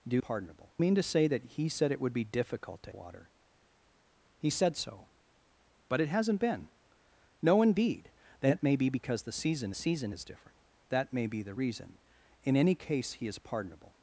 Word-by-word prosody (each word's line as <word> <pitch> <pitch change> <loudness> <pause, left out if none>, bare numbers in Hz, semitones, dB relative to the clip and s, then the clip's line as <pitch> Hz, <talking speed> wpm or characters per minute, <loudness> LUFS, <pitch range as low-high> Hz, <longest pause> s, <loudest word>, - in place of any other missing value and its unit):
Do 125 +1 +2
pardonable 110 -8 -5
mean 175 +4 +4
to 195 - +4
say 155 -2 +4
that 145 - -1
he 155 +2 -3
said 150 -1 +1
it 135 - -2
would 125 -2 -1
be 120 -2 -1
difficult 120 +3 -5
to - - -15
water. - - -17 1.1
He 150 - 0
said 175 0 +2
so. - - -7 0.8
But 130 - +1
it 160 - +3
hasn't 220 +2 +1
been 235 0 -1 0.7
No 180 +7 +7
indeed. 225 +1 +3 0.3
That 135 +1 +3
may 140 -1 +5
be 130 -1 +2
because 125 -4 -3
the 115 - -10
season 145 -8 -2
season 145 - -2
is 90 -5 -9
different. - - -20 0.3
That 130 +1 0
may 120 -3 -1
be 110 -1 -5
the 100 -1 -11
reason. 125 -2 -5 0.5
In 135 - +3
any 170 +7 +6
case 145 -6 -3
he 115 - -7
is 105 - -7
pardonable. - - -9
135 Hz, 185 wpm, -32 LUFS, 120-165 Hz, 1.1 s, No